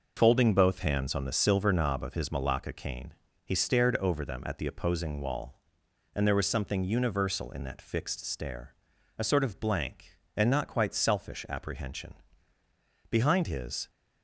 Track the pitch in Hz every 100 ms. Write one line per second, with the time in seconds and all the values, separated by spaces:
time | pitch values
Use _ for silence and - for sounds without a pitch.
0 | _ - 117 120 120 95 92 - 82 69
1 | 67 69 67 - - 98 104 90 76 67
2 | 65 82 80 76 67 65 80 - - 64
3 | 76 - _ _ - 92 - 123 123 120
4 | 92 76 71 65 69 73 76 - 87 85
5 | 80 73 69 60 57 - _ _ _ _
6 | _ - 104 101 98 117 98 98 92 117
7 | 123 101 95 - 62 69 67 - - 82
8 | - - - - 73 60 64 _ _ _
9 | _ - 113 143 135 - 110 95 65 -
10 | - _ _ - 110 139 - 123 104 -
11 | - 101 - - - 69 - 69 69 -
12 | - - _ _ _ _ _ _ _ _
13 | _ 113 131 185 151 71 58 - - _
14 | _ _